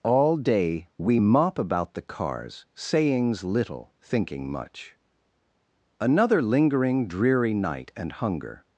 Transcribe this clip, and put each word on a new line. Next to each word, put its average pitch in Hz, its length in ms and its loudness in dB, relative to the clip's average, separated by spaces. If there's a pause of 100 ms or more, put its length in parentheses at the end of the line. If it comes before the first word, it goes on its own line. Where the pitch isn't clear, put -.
"All 143 340 2
day 92 500 0 (100)
we 117 220 2
mop 131 420 4
about 90 360 -4
the 87 80 -10
cars, 62 720 -8
sayings 123 680 0
little, 92 600 -4
thinking 69 480 -4
much. - 460 -12 (1040)
Another 175 420 2
lingering 131 640 2
dreary 113 480 2
night 78 420 -4
and - 140 -6
hunger. 69 540 -6 (140)